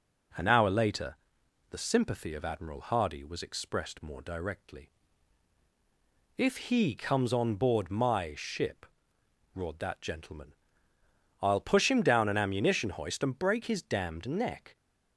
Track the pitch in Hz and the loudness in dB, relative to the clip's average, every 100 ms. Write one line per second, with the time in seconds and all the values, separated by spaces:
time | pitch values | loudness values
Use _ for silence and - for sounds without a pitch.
0 | _ _ _ - 92 120 104 101 110 - | _ _ _ -4 4 6 6 4 0 0
1 | 71 - _ _ _ _ _ - - 233 | -8 -10 _ _ _ _ _ -10 0 0
2 | 226 - 85 76 82 78 80 69 - 120 | 2 -4 -6 -6 -6 -6 -8 -10 0 2
3 | 98 73 71 85 - - - 98 80 - | 2 -2 -10 -10 -8 -10 -6 -6 -6 -12
4 | 76 69 - 85 92 95 - 67 - _ | -12 -10 -8 -6 -6 -8 -14 -20 -20 _
5 | _ _ _ _ _ _ _ _ _ _ | _ _ _ _ _ _ _ _ _ _
6 | _ _ _ - 262 - - 247 185 98 | _ _ _ 0 0 0 0 4 4 0
7 | - 139 123 123 117 98 131 113 87 104 | 0 2 2 2 2 2 2 2 0 0
8 | 123 107 82 76 - - 131 - - _ | 2 2 -2 -8 -10 -4 -4 -4 -20 _
9 | _ _ _ _ _ 95 87 78 92 - | _ _ _ _ _ -8 -8 -6 -8 -6
10 | - 78 - 78 71 _ _ _ _ _ | -8 -10 -12 -16 -16 _ _ _ _ _
11 | _ _ _ _ 98 101 - 202 - 262 | _ _ _ _ 0 0 4 4 4 4
12 | 151 120 104 104 101 98 143 185 104 87 | 6 4 4 2 0 2 2 0 -2 -4
13 | 78 - 139 127 185 233 - 208 - 107 | -8 -2 -4 0 0 0 -2 -4 -2 -2
14 | 87 82 110 175 240 73 - _ _ _ | -2 -6 -4 -2 -4 -6 -16 _ _ _
15 | _ | _